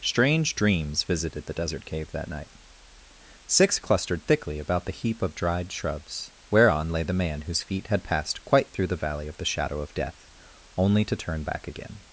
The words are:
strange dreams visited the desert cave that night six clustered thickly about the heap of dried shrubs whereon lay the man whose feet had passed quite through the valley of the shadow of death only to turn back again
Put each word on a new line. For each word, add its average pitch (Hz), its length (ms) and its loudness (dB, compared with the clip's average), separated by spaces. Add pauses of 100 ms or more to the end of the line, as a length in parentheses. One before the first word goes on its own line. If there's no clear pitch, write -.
strange 151 520 2
dreams 82 480 2
visited 80 440 -2
the 80 80 -6
desert 80 320 -4
cave 78 280 -6
that 76 160 -6
night 73 180 -10 (960)
six - 360 4
clustered 90 460 0
thickly 85 300 2
about 87 280 0
the - 80 -6
heap - 280 -2
of 90 140 -2
dried 87 380 -2
shrubs - 580 -6 (180)
whereon 90 400 6
lay 82 140 0
the 85 100 0
man 82 300 0
whose 82 200 -4
feet - 260 -6
had 98 140 2
passed - 420 -4
quite - 260 2
through 92 160 0
the 85 80 0
valley 76 320 -4
of 76 120 -10
the 78 60 -6
shadow 73 360 -2
of 73 120 -8
death - 360 -6 (480)
only 101 260 4
to 107 140 0
turn 80 260 -4
back - 240 -6
again - 320 -12 (140)